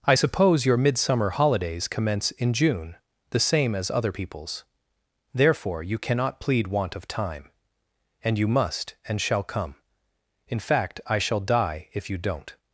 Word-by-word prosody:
I - - +7
suppose 165 +1 +5
your 125 -2 +5
Midsummer 125 -5 +3
holidays 95 - +1
commence 105 -2 0
in 120 0 -1
June, 110 - +1 0.4
the 120 - +1
same 125 -2 +3
as 95 0 -3
other 110 -5 -1
people's; 95 -1 -8 0.7
therefore 125 - +2
you 105 +6 -3
cannot 125 +3 -2
plead 125 -8 +1
want 100 -2 -3
of - - -13
time; - - -6 0.7
and 115 -1 0
you 105 0 +1
must 115 - 0
and 105 -1 -2
shall 100 - 0
come, 95 - -6 0.7
in - - -3
fact, - - 0
I 110 -1 +1
shall 105 +2 +1
die 100 -6 0
if 100 -2 -6
you 100 - -4
don't. 85 -5 -6
110 Hz, 160 wpm, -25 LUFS, 95-125 Hz, 0.7 s, I